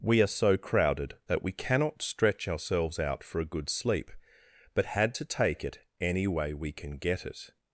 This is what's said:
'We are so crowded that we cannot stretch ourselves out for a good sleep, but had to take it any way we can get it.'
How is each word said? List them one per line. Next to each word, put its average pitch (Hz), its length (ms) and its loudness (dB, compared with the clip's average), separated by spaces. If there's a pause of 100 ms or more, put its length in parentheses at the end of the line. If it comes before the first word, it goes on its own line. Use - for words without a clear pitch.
'We 110 200 6
are 101 40 4
so 98 300 4
crowded 73 600 0 (100)
that - 160 0
we 95 80 -2
cannot 143 500 -2
stretch - 460 0
ourselves 82 500 -2
out 71 260 -2
for - 160 -6
a 82 60 0
good 78 240 -6
sleep, - 420 -2 (640)
but - 240 0
had 110 180 2
to 151 100 -6
take 87 400 0
it 69 140 -6 (200)
any 90 260 0
way 78 280 0
we 76 180 -6
can 73 260 -10
get 87 280 -2
it.' - 260 -12 (220)